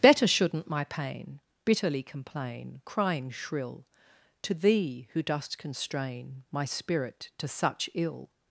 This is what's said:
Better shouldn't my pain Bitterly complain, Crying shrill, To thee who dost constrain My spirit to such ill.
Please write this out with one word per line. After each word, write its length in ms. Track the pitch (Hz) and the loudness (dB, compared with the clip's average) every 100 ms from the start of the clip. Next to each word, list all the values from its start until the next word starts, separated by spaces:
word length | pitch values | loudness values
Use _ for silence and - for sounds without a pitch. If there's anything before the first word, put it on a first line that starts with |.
Better 240 | 262 294 | 10 10
shouldn't 420 | 220 - 180 156 - | 4 4 2 0 -4
my 160 | 147 | -4
pain 580 | 143 - 135 123 - 139 _ _ | -2 -4 -4 -6 -12 -16 _ _
Bitterly 380 | - 220 185 139 | 2 2 2 -2
complain, 800 | - 139 131 151 127 120 123 127 | -6 -12 -8 -6 -6 -8 -12 -14
Crying 440 | - - 196 160 131 | -6 -2 0 0 -4
shrill, 560 | 117 - 151 123 123 - _ _ - _ _ | -10 -6 -4 -4 -8 -18 _ _ -20 _ _
To 140 | - | -6
thee 520 | 170 196 220 165 123 120 | 2 4 4 2 -6 -4
who 80 | 160 | -4
dost 380 | 156 147 - - | 0 -2 -4 -10
constrain 840 | 151 131 - 143 135 123 131 131 - | -8 -8 -6 -4 -4 -6 -10 -14 -6
My 140 | 143 | -4
spirit 640 | 139 - - 165 123 - - - | -2 -4 -2 0 -2 -8 -18 -8
to 100 | 143 | -8
such 400 | - 151 - - | 0 0 0 -4
ill. 380 | - 165 131 131 _ _ | -2 -2 -4 -14 _ _